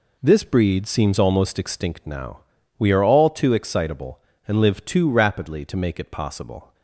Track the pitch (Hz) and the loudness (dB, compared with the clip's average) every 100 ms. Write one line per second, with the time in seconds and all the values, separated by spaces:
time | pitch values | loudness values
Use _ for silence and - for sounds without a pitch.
0 | _ _ 127 214 - 131 104 95 104 - | _ _ 2 2 4 2 4 0 -2 0
1 | 104 98 95 95 95 - - - 87 82 | 2 4 2 2 0 -4 -8 -6 -8 -8
2 | 78 71 62 - _ _ _ _ 104 95 | -10 -10 -10 -14 _ _ _ _ 2 4
3 | 101 139 156 156 139 113 - 92 80 71 | 4 4 2 2 0 0 -2 -4 -4 -6
4 | 65 - _ _ - 107 107 95 - 180 | -12 -14 _ _ -4 2 2 0 -4 0
5 | 165 117 107 98 78 78 71 95 87 80 | 2 2 0 -2 -10 -10 -8 -4 -4 -6
6 | 78 - 73 - 60 - - _ | -12 -10 -10 -10 -16 -16 -20 _